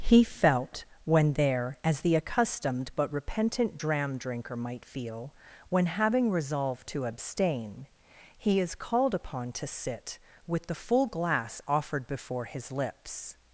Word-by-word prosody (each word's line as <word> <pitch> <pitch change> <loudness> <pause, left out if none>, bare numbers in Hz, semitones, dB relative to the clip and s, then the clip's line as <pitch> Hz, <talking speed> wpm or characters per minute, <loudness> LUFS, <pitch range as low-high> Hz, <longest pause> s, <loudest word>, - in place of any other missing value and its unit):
He 235 0 +10
felt 150 - +2 0.2
when 155 -2 +6
there 130 -2 +1
as 155 -3 +2
the 170 -2 +4
accustomed 145 - 0
but 145 0 0
repentant 220 - 0
dram 145 -3 0
drinker 125 -1 -6
might 120 +1 -6
feel, 120 +1 -8 0.4
when 180 -1 +4
having 220 +7 +3
resolved 140 - -1
to 140 -4 -3
abstain, 120 - -2 0.5
he 200 -2 +3
is 180 -3 -1
called 255 +1 +2
upon 125 -8 -6
to - - -5
sit - - -6 0.3
with 170 0 -2
the 170 - -3
full 250 - +3
glass 165 - -1
offered 145 -3 0
before 125 -2 -5
his 130 -1 -9
lips. 130 -2 -6
145 Hz, 140 wpm, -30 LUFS, 125-175 Hz, 0.5 s, He